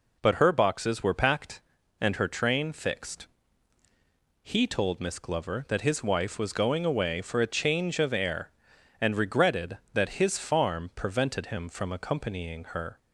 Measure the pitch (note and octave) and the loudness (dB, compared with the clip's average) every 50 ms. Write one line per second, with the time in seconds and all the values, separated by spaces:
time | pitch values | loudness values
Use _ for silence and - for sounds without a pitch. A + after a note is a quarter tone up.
0 | _ _ _ _ - A2 G2+ - D3 F3 E3+ B2+ G#2+ G2 - - - A2+ A2+ - | _ _ _ _ 4 4 6 8 6 6 6 6 4 4 2 0 -2 -2 -2 2
1 | - G2 F2+ - - C3 D3 D3+ - - - - _ _ _ _ _ _ _ _ | 0 0 2 4 2 2 2 0 -4 -14 -18 -18 _ _ _ _ _ _ _ _
2 | - G#2 G2 - G#2+ F2 - - - A#2+ B2+ C#3 D3+ D#3 D3+ - - G2 - - | 0 0 2 2 -2 -2 0 0 0 2 2 0 -2 -4 -6 -4 -4 -4 -4 -4
3 | - - - - - _ _ _ _ _ _ _ _ _ _ _ _ _ _ _ | -8 -12 -12 -12 -14 _ _ _ _ _ _ _ _ _ _ _ _ _ _ _
4 | _ _ _ _ _ _ _ _ _ - - G#3 B3 - - - G2+ F#2 F2 - | _ _ _ _ _ _ _ _ _ -2 0 0 0 2 0 0 0 0 0 -2
5 | F2+ F2 - - - - F2 E2+ - - F2+ B2 D3 - A2 G2 F#2+ C#3+ D3+ - | -6 -8 -6 -8 -6 -4 -4 -4 -4 -4 -6 -6 -4 -2 -4 0 0 0 -2 0
6 | - G#2 F#2+ F2 F2+ F#2 - - A2 G2 - - G#2+ A#2 C#3+ E3 F3 E3+ C#3+ A2 | 0 2 2 2 2 -2 -2 -4 -6 -4 0 2 2 2 2 0 0 0 0 2
7 | F#2 E2+ E2 F2 - - - A#2+ A#2 - - - - D3+ D#3 E3+ F3+ F3+ D#3 - | 0 0 -2 -4 -6 -2 0 0 0 0 0 0 0 2 0 2 -2 -2 0 0
8 | D#3 C3+ B2+ G2 F#2+ F2+ D#2+ E2 E2+ - _ _ _ _ - - _ _ _ _ | 0 0 0 0 0 0 -2 -4 -8 -10 _ _ _ _ -20 -20 _ _ _ _
9 | A2+ A2 G#2+ G#2 G#2+ G2 - C3 F3 F#3 C3+ F2+ E2+ E2+ F#2+ - _ _ - G#2 | 0 0 2 2 0 0 4 4 4 4 2 0 -6 -6 -10 -12 _ _ 0 0
10 | G2 - - - F#3 G3 - - - - D#3 D#3+ C#3+ G2 E2 E2 E2+ F2 _ - | 0 0 2 0 0 0 0 -4 -2 0 2 2 4 2 0 -2 -6 -8 _ -6
11 | - G2+ F#2 B2 C3 C3+ - A2+ F#2+ - - E2+ E2+ E2+ - - G2+ F2+ F#2 F#2 | -6 -2 0 0 0 0 -2 -6 -6 -6 -6 -6 -6 -8 -6 -6 -4 -4 -4 -6
12 | - - D3 D3+ - A2 G2 F2+ E2+ E2 E2 D#2+ E2 - - E2+ E2 D#2+ - _ | -4 -4 -4 -4 -2 -6 -6 -6 -6 -8 -8 -10 -12 -8 -8 -8 -8 -8 -10 _
13 | _ _ | _ _